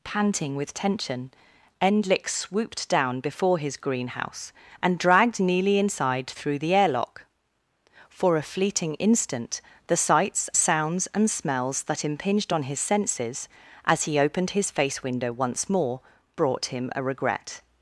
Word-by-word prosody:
Panting 205 -9 -1
with 145 +1 -5
tension, 135 - -3 0.5
Endlich 195 +1 +3
swooped 220 +4 -3
down 130 -7 +1
before 180 +6 +1
his 145 -4 -5
greenhouse, 130 -2 -6 0.3
and 180 -1 +1
dragged 210 +7 +6
Neely 190 +2 +3
inside 130 -11 0
through 145 -1 -4
the 160 +5 +1
airlock. 200 0 +2 0.8
For 180 -3 +2
a 155 - -3
fleeting 185 -1 -1
instant 180 - +1 0.3
the - - +2
sights - - +3
sounds 165 +2 +3
and 215 +2 +3
smells 130 0 -2
that 155 0 -3
impinged 195 +6 -1
on 160 -3 +1
his 140 0 -5
senses, 200 - -1 0.4
as 160 - +3
he 150 -3 0
opened 180 +6 +1
his 200 -1 0
face 140 -2 -1
window 125 -2 -3
once 125 +5 -2
more, 130 -10 0 0.3
brought - - 0
him 125 -1 -6
a 135 - -3
regret. 135 0 -3
160 Hz, 140 wpm, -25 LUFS, 135-195 Hz, 0.8 s, dragged